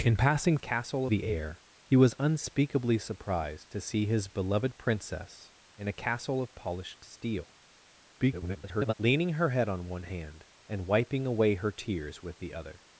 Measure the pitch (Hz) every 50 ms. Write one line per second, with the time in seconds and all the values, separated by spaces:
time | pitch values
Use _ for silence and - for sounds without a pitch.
0 | - 127 113 98 123 139 151 143 - 180 160 139 - - 123 117 120 - - 135
1 | 131 127 110 98 - - 85 80 78 78 82 - _ _ - - _ - 135 127
2 | 131 123 - - 139 151 160 147 - - - - 143 143 - 135 123 120 117 110
3 | - - 104 - - 104 92 85 78 76 76 78 - _ - 104 - - - 107
4 | 107 101 113 110 101 98 - 101 95 92 101 107 117 131 - - - 127 110 98
5 | - - - 80 90 - - - - - - - _ _ - - 101 101 101 -
6 | - 120 117 123 - - 135 131 131 - - - - 92 87 92 90 - - -
7 | - - - - - 117 110 90 82 - - - - _ _ _ _ - _ -
8 | - _ - _ 127 135 131 87 82 90 98 - - 95 - 107 110 110 110 -
9 | 107 117 131 151 175 180 160 151 170 147 123 127 117 104 95 90 87 87 90 90
10 | 90 90 95 87 80 76 76 80 - - - - - - 104 98 90 92 101 110
11 | 123 - 143 135 135 127 120 107 110 107 101 90 101 107 - - - - 98 82
12 | 73 73 - - - 87 82 - 92 82 - 82 78 78 78 - - _ _